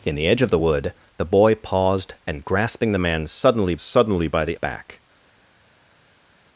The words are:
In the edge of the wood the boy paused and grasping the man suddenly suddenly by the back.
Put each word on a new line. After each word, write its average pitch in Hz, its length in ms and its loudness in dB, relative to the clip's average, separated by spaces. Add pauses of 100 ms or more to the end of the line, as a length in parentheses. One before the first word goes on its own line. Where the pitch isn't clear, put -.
In 80 120 -2
the 76 120 0
edge 120 140 4
of 117 80 2
the 90 100 2
wood 80 360 0 (240)
the 90 80 -2
boy 104 300 4
paused 95 580 -2 (120)
and 76 200 -8
grasping 107 480 -2
the 98 40 0
man 82 300 -2
suddenly 107 500 0
suddenly 98 520 0
by 80 160 0
the 80 140 -6
back. - 480 -10 (1500)